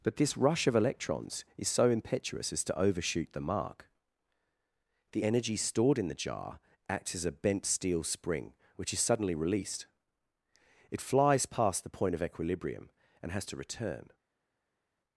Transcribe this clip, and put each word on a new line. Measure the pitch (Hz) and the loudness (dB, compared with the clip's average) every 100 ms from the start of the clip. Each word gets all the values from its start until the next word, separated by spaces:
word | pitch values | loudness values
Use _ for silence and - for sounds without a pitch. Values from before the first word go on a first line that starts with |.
But | 120 | -2
this | - 147 - | 2 0 4
rush | 131 165 - | 4 4 2
of | |
electrons | 117 117 - - 67 53 - - - | 4 2 0 -4 -4 -4 -10 -12 -6
is | 101 | -2
so | - 123 | 4 4
impetuous | 113 - - - - - | 4 0 -4 -4 -6 -4
as | 80 | -4
to | - - | -4 2
overshoot | 98 90 - 87 78 | 2 2 0 -2 -4
the | 71 | -6
mark. | 71 98 - - - _ _ _ _ _ _ _ _ _ _ _ _ | -2 -2 -4 -10 -20 _ _ _ _ _ _ _ _ _ _ _ _
The | 110 | 0
energy | 107 120 113 107 | 2 2 0 -2
stored | - - 127 135 | 0 4 4 4
in | 87 | 0
the | |
jar | 69 - 52 50 - _ _ - | -4 -6 -6 -8 -12 _ _ -6
acts | 98 - | -4 -4
as | 92 | -4
a | 85 | -4
bent | 73 104 98 | 0 0 0
steel | - - 95 85 | 0 -2 0 0
spring | 73 - - 78 53 _ _ - | -2 -6 -4 -4 -6 _ _ -10
which | 87 | -6
is | 98 | -2
suddenly | - 117 98 | 0 2 2
released. | 80 82 101 - - - _ _ _ _ _ _ _ _ _ _ | 0 0 0 -2 -10 -12 _ _ _ _ _ _ _ _ _ _
It | 104 | -12
flies | - 131 143 139 | 0 4 6 4
past | - - 107 - | 2 2 2 2
the | - | -8
point | - 95 | -2 0
of | 85 | 0
equilibrium | 82 - 82 90 78 50 50 _ _ _ | -4 -4 -2 -2 -4 -8 -14 _ _ _
and | - | -8
has | 98 - | -6 -6
to | 67 | -10
return. | - - 110 62 - _ _ _ _ _ _ _ _ _ _ | -10 -6 -6 -6 -12 _ _ _ _ _ _ _ _ _ _